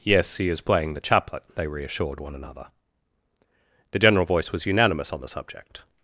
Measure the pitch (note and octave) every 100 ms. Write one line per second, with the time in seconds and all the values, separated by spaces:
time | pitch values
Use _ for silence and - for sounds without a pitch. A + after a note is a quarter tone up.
0 | G#2+ G2 - - F#2 E2 - F#2 D#2 D2
1 | - G#2+ - D#2+ _ - D#2 D2 C#2 -
2 | D#2+ C#2 D2 C#2 C2+ B1+ - _ _ _
3 | _ _ _ _ _ _ _ _ _ G#2
4 | A2 G2+ E2+ F2 - F2 F#2+ G2 A2+ D#2+
5 | C#2+ D#2 B1+ - - - _ - _ _